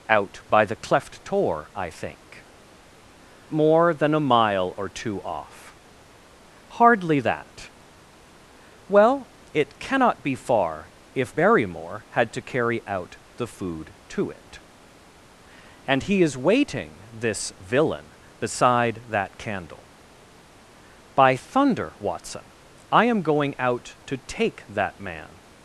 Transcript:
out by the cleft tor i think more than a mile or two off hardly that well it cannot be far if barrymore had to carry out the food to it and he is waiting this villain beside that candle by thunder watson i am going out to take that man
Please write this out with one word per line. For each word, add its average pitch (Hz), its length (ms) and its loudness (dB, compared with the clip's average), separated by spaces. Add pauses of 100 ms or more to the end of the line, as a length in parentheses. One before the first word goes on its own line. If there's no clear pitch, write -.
out 104 420 0
by 110 160 4
the 104 100 -6
cleft - 480 -4
tor 104 520 -4
i 92 140 -8
think - 580 -16 (1040)
more 160 440 4
than 151 200 0
a 156 140 0
mile 104 480 4
or 95 140 -8
two 98 320 -8
off - 560 -12 (960)
hardly 185 480 4
that 92 500 -6 (1160)
well 226 440 4 (220)
it - 260 -2
cannot 254 420 0
be 135 140 -4
far 85 560 -2 (220)
if 131 240 -4
barrymore 104 760 0
had 120 220 0
to 127 80 -8
carry 117 460 -4
out 95 320 -8 (180)
the 120 100 -6
food 82 480 -10 (140)
to 135 220 -6
it - 300 -20 (1200)
and 131 180 0
he 190 200 2
is 139 140 0
waiting 131 720 -2
this 113 480 -6
villain 95 540 -2 (260)
beside 120 680 0
that 104 300 -4
candle 95 520 -12 (1300)
by 131 220 6
thunder 190 600 -2
watson - 520 -8 (400)
i 196 140 4
am 233 180 0
going 147 360 0
out 123 380 -4 (100)
to 139 100 -6
take - 500 -6
that 101 320 -4
man 82 420 -14 (240)